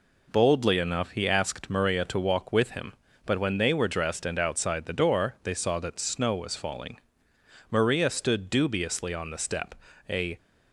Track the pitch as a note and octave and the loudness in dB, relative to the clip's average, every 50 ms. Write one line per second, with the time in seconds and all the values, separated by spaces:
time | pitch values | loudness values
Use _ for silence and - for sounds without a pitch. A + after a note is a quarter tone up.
0 | _ _ _ _ _ - - A2 A2+ C3 D3 C3+ A#2+ A2 F#2+ F2+ F2 F2 F2 F2 | _ _ _ _ _ 0 4 6 6 6 6 6 4 4 4 4 2 0 0 -2
1 | F#2 - - A2 G2 F#2 F#2+ G2 F#2+ - - - - - G2 F#2+ G2 G2 F#2 F2+ | -2 -2 -2 -2 0 2 2 2 2 0 -4 -8 -8 -4 0 0 2 2 2 0
2 | F2 - - G2 F#2 F#2+ F#2 F2+ - - - A2 B2 - - - - G2+ - _ | -2 -2 -2 -2 0 2 0 0 -2 2 2 2 2 2 -4 -12 -12 -12 -16 _
3 | _ _ _ _ _ - G#2 F#2 G2 G2 G2 G2 A2+ B2+ D#3+ D#3 A#2+ F#2+ - F#2 | _ _ _ _ _ -2 -2 0 0 0 2 2 2 2 4 2 0 0 0 0
4 | E2 D#2+ E2+ - - F2+ E2+ F2 E2+ E2 - - - F#2+ E2 E2 D#2 - F2 F2 | 0 0 -2 -4 -6 -4 -2 0 -2 -2 -2 -2 -2 -2 -2 -4 -6 -6 -2 0
5 | D3+ E3+ B2+ F#2 F#2 B2 - _ _ - F2+ - - F#2+ E2+ E2+ F2 E2+ - - | 2 2 2 2 0 -2 -4 _ _ -6 -6 -2 -2 -2 -2 -2 -4 -6 -6 -6
6 | - - - - B2 A#2 G#2 F2+ E2+ E2 - - - D#2+ C#2 A#1+ A#1+ - - - | -6 -6 -2 -2 0 0 0 -2 -4 -8 -10 -8 -8 -8 -8 -8 -10 -12 -14 -16
7 | _ _ _ _ _ _ _ _ _ _ - - - _ - A2 A2 A#2 C3+ D#3+ | _ _ _ _ _ _ _ _ _ _ -20 -20 -10 _ 2 4 4 4 4 2
8 | E3+ C3+ - - - C3 A#2 G#2 F#2+ F#2+ - B2+ D3+ D3+ A2 F2+ E2+ E2 - - | 2 0 0 0 0 0 0 0 0 0 0 2 2 2 0 -2 -2 -4 -4 -6
9 | - F2 E2+ E2 E2 D#2+ D#2 D#2 - - F#2 E2 - - - - - - - - | -4 -4 -4 -6 -6 -8 -8 -8 -6 -4 -4 -6 -6 -8 -12 -20 -20 -20 -20 -20
10 | _ - G2 F#2 F2+ F2 E2 _ _ _ _ _ _ _ | _ -6 -4 -4 -2 -4 -6 _ _ _ _ _ _ _